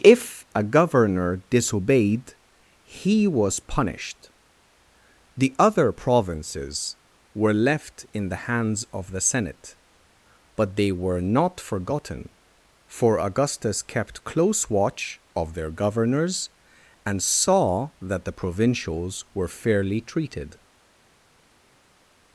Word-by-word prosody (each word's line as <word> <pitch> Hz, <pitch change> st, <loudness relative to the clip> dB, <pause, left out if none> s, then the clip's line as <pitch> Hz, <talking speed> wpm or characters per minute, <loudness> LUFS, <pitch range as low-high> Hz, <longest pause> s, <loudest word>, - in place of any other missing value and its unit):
If 240 Hz, 0 st, +8 dB
a 105 Hz, -, +2 dB
governor 105 Hz, -, +3 dB
disobeyed, 115 Hz, 0 st, +2 dB, 0.5 s
he 210 Hz, +2 st, +2 dB
was 105 Hz, -, +2 dB
punished. -, -, -5 dB, 1.1 s
The 135 Hz, +1 st, +2 dB
other 210 Hz, -4 st, +6 dB
provinces 85 Hz, -, -2 dB, 0.4 s
were 105 Hz, 0 st, +3 dB
left 135 Hz, +8 st, 0 dB
in 100 Hz, -3 st, -4 dB
the 90 Hz, -, -7 dB
hands 115 Hz, -2 st, -1 dB
of 95 Hz, 0 st, -9 dB
the 95 Hz, -, -6 dB
senate, -, -, 0 dB, 0.8 s
but 105 Hz, -3 st, -1 dB
they 100 Hz, -2 st, +2 dB
were 90 Hz, 0 st, -2 dB
not 135 Hz, -, +1 dB
forgotten, 110 Hz, +9 st, -6 dB, 0.6 s
for 115 Hz, -3 st, +2 dB
Augustus 115 Hz, 0 st, -1 dB
kept -, -, -6 dB
close 190 Hz, +4 st, +1 dB
watch 100 Hz, -2 st, -1 dB
of 80 Hz, -1 st, -4 dB
their 80 Hz, -2 st, -6 dB
governors 115 Hz, -, 0 dB, 0.6 s
and 100 Hz, -2 st, -2 dB
saw 185 Hz, -, +4 dB
that 95 Hz, -2 st, -5 dB
the -, -, -7 dB
provincials 95 Hz, -3 st, -2 dB
were 90 Hz, -3 st, -3 dB
fairly 100 Hz, 0 st, 0 dB
treated. 155 Hz, +3 st, -7 dB
110 Hz, 105 wpm, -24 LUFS, 95-135 Hz, 1.1 s, If